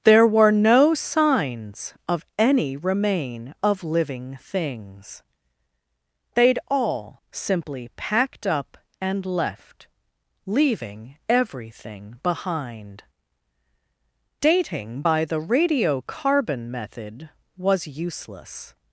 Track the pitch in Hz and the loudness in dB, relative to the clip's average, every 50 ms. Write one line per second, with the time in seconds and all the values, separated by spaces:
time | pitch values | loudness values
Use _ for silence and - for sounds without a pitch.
0 | _ 220 214 226 226 226 208 220 214 214 214 208 208 220 233 254 285 320 330 - | _ 8 8 10 8 6 6 6 6 6 6 6 6 6 8 8 6 6 4 0
1 | - - - 311 302 302 277 214 156 131 120 117 110 104 101 - - - - - | -4 -4 0 2 2 4 4 2 0 -2 -4 -6 -10 -12 -12 -14 -16 -16 -16 -10
2 | _ - 175 160 - _ _ - 220 254 285 254 160 135 135 143 160 185 190 202 | _ -2 -2 -2 -4 _ _ 2 2 4 4 2 2 0 -4 -4 -2 -2 0 0
3 | 208 208 196 175 143 123 120 117 117 127 - _ - 208 208 185 - 160 160 170 | 0 0 0 0 -2 -4 -6 -8 -10 -12 -8 _ 0 0 0 0 -2 0 0 0
4 | 160 139 135 123 127 131 135 131 - - - 190 165 147 127 113 104 98 95 98 | 0 0 -4 -8 -8 -10 -12 -12 -12 -4 -4 -2 -2 -2 -4 -8 -10 -14 -14 -16
5 | 98 - - - _ _ _ _ _ _ _ _ _ _ _ _ _ _ _ _ | -18 -20 -20 -20 _ _ _ _ _ _ _ _ _ _ _ _ _ _ _ _
6 | _ _ _ _ _ _ _ 240 240 254 247 233 _ _ 285 277 247 185 139 113 | _ _ _ _ _ _ _ 4 4 4 4 2 _ _ -2 0 0 0 -2 -4
7 | 107 104 - _ _ _ - - - - 196 175 - - 139 127 120 117 _ - | -6 -10 -18 _ _ _ -16 -12 -2 -2 -2 -2 -2 -6 -8 -8 -10 -12 _ -12
8 | - - 208 226 262 269 - - - 202 165 143 139 _ - _ _ _ _ _ | -6 -2 0 0 0 -2 -4 -6 -2 -2 -2 -2 -2 _ -16 _ _ _ _ _
9 | 185 190 190 196 180 190 185 180 151 113 101 - - - _ _ - _ _ _ | -4 -2 -2 -2 -4 -2 -2 0 -2 -2 -4 -8 -20 -20 _ _ -20 _ _ _
10 | _ _ _ _ _ _ _ _ _ 185 202 269 311 285 226 156 120 101 101 107 | _ _ _ _ _ _ _ _ _ -2 0 2 2 2 0 -2 -6 -12 -10 -14
11 | 110 127 143 _ _ - 240 254 247 - - 131 113 113 - - - 120 104 98 | -16 -18 -18 _ _ 0 0 0 0 -2 -6 -12 -12 -12 -16 -14 -12 -12 -12 -12
12 | 101 104 117 120 - 180 165 - - 190 170 156 135 120 117 110 104 101 98 98 | -14 -16 -16 -4 -2 -2 -2 -2 -4 -4 -4 -4 -4 -6 -10 -12 -14 -14 -16 -18
13 | - _ _ _ _ _ _ _ _ _ _ _ _ _ _ _ _ _ _ _ | -20 _ _ _ _ _ _ _ _ _ _ _ _ _ _ _ _ _ _ _
14 | _ _ _ _ _ _ _ _ - 302 339 370 339 - 180 131 104 110 117 135 | _ _ _ _ _ _ _ _ 2 4 4 4 0 -2 -6 -8 -6 -6 -8 -2
15 | 147 170 160 156 160 151 160 156 156 170 226 285 339 339 311 262 208 160 143 131 | 0 0 2 2 0 -2 -2 -4 -2 0 0 0 2 0 0 0 0 0 0 -2
16 | - - - - - 277 277 285 233 - 143 120 117 117 123 123 110 - - 120 | -4 -10 -14 -4 0 2 2 2 0 0 -4 -4 -6 -8 -8 -8 -8 -8 -10 -12
17 | 107 107 107 127 156 151 _ _ _ _ _ 180 180 190 196 180 - 156 131 143 | -12 -10 -12 -14 -16 -18 _ _ _ _ _ -4 0 0 0 0 -2 -8 -8 -6
18 | 170 175 - - - - 101 85 76 - - - - - _ _ _ _ | -6 -6 -6 -10 -12 -14 -14 -14 -14 -16 -18 -18 -18 -20 _ _ _ _